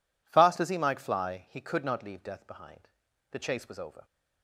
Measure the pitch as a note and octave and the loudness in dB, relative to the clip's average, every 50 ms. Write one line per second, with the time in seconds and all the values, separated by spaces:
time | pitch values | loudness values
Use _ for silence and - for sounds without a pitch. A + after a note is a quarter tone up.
0 | _ _ _ _ _ _ - D#3 E3+ F3+ F3 - E3+ D3+ F#3 E3+ D#3 C#3 C3+ - | _ _ _ _ _ _ 8 8 8 8 6 2 -2 -2 0 0 0 0 0 -2
1 | - - A2 F#2+ F#2 F#2 F#2 F#2 - _ - C3+ - - - E3 C#3 C#3 B2 A2+ | -2 -2 -2 -2 -2 -4 -6 -10 -14 _ -16 -14 -8 -4 -4 -2 -2 -2 -4 -4
2 | G2+ G2+ G2 F2+ _ G#2 G2 - _ - G#2 - F2 D2 D2+ - _ _ _ _ | -6 -12 -14 -12 _ -12 -12 -12 _ -20 -18 -18 -18 -20 -20 -20 _ _ _ _
3 | _ _ _ _ _ _ - B2+ - - C3+ A#2 - - G2+ F#2+ F2 D2+ - - | _ _ _ _ _ _ -14 -8 -4 -4 -4 -4 -6 -12 -12 -10 -10 -12 -12 -18
4 | - _ _ _ _ _ _ _ | -20 _ _ _ _ _ _ _